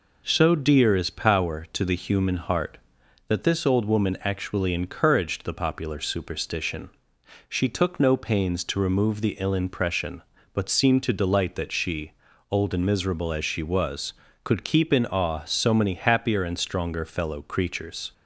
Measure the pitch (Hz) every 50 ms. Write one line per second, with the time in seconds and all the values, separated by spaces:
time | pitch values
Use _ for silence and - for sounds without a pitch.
0 | _ _ _ _ _ - - - 160 170 175 151 131 147 143 135 123 110 101 92
1 | 87 - - - - 113 104 95 90 85 78 78 82 - - - 98 87 92 87
2 | - - 101 98 95 95 92 87 - - 92 82 73 - - - _ _ _ _
3 | _ _ _ _ _ _ 110 104 - 165 170 160 - 139 131 123 107 104 107 107
4 | 101 95 92 - - 101 98 - - - - 101 95 92 87 85 90 90 - -
5 | - 156 147 107 87 82 - - - - 82 - 90 80 76 - 80 78 78 76
6 | - - - 85 78 - 80 78 - - - 80 80 - - 80 80 - _ _
7 | _ _ _ _ _ _ - - _ _ - - 131 123 - - 180 180 180 -
8 | 147 131 131 127 - - 110 101 95 90 87 87 - - - 101 98 92 92 98
9 | 104 110 107 104 107 107 - - 98 98 98 92 90 92 - - 92 87 - -
10 | - 78 78 80 - _ _ _ _ _ _ 101 95 - - - - 135 131 131
11 | 131 - 107 90 101 92 98 98 95 87 - - 78 - - - - 90 82 78
12 | 76 76 _ _ _ _ _ _ _ _ 101 101 101 95 95 90 90 98 104 95
13 | 87 95 90 80 85 82 80 78 78 - - 82 78 78 90 95 85 69 71 71
14 | - - - _ _ _ _ _ _ - 117 87 - - - 160 160 - 147 127
15 | 120 - - 95 90 82 80 78 - - - - - 117 110 110 104 101 92 -
16 | - 120 117 113 - 120 107 98 92 85 87 - - - - 92 87 85 80 82
17 | 80 - - - 85 78 76 73 - - - - 92 87 - - 80 82 - -
18 | - - _ _ _